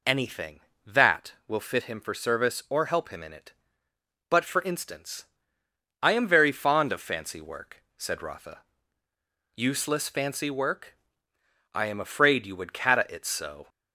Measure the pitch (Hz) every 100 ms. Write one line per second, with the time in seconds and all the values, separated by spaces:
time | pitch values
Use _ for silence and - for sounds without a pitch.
0 | - 135 123 - 78 76 _ _ - 113
1 | 120 80 - - - 107 - 127 - 110
2 | 104 98 123 117 123 - - 143 156 170
3 | - 87 78 76 - _ _ _ _ _
4 | _ _ _ 170 - 185 190 175 - 78
5 | - - - _ _ _ _ _ _ _
6 | 151 226 226 170 147 131 143 151 143 92
7 | - 85 76 82 78 73 - - _ _
8 | - 87 82 73 78 - _ _ _ _
9 | _ _ _ _ _ - 123 139 - 147
10 | - - 139 135 147 135 135 185 - _
11 | _ _ _ _ _ _ _ - 107 101
12 | 92 - 147 131 101 92 90 - 127 123
13 | - 85 - - 73 73 73 _ _